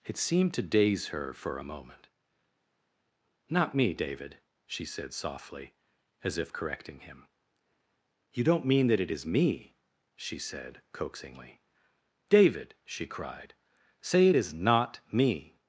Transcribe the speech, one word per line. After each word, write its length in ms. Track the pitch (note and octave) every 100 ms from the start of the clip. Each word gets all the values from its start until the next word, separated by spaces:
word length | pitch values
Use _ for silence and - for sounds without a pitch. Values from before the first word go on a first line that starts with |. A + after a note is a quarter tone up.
It 140 | - G#2
seemed 360 | - F3 F#3
to 80 | -
daze 440 | E2+ G#2+ G#2 G2 -
her 240 | D#2 C2+
for 280 | C2+ D#2+ C#2
a 60 |
moment. 440 | C#2 D2 B1+ - _ _ _ _ _ _ _ _ _ _ _ _ _ _ _
"Not 260 | F3 D#3 C3+
me, 180 | A2+
David," 460 | D#2+ D2 C#2 C#2 - _ _ _
she 180 | -
said 300 | D2+ - C#2
softly, 580 | - D#2+ C#2+ - D2 C#2 _ _ _ _ _
as 160 | F#2+ D#2+
if 140 | D#2+
correcting 500 | - D#2+ C#2+ - C#2+
him. 260 | - C#2 _ _ _ _ _ _ _ _ _ _ _
"You 100 | B2
don't 220 | B2 E3+ C3
mean 220 | C3+ B2+
that 120 | G#2+
it 120 | F2+
is 140 | D#2 D#2+
me?" 500 | G#2 E3+ F#2 - _ _ _ _ _
she 200 | - D#2
said 440 | - C#2 B1+ - _
coaxingly. 680 | - C#2 - C#2 B1+ - - _ _ _ _ _ _ _
"David," 460 | G#3 F#3 E2 - -
she 220 | - - D#2+
cried, 480 | - C#2 - - - _ _ _ _
"say 300 | - F3+ F#3
it 60 |
is 200 | D3+ F2
not 460 | D#2+ G2+ A#2 A#2+ - _
me!" 460 | A2 C3 D#2+ D2 _